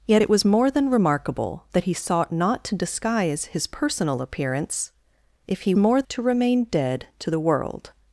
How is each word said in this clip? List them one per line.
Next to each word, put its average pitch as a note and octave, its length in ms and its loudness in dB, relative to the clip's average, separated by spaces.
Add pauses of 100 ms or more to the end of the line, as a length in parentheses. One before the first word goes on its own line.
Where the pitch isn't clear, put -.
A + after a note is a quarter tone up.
Yet A3 180 4
it G#3 80 2
was G#3 160 2
more A3+ 260 4
than C#4 180 0
remarkable D3 840 0
that F3+ 120 2
he F#3 80 -2
sought E3+ 380 -2
not E3+ 340 -2
to - 100 -6
disguise F3+ 720 -4
his - 220 -6
personal D#3 540 -4
appearance C3 680 -6 (560)
if - 140 -4
he G3 160 2
more A3+ 340 4
to - 120 -8
remain B3 440 2
dead C3+ 420 -2 (120)
to - 120 -4
the D#3+ 80 0
world. - 540 -2 (180)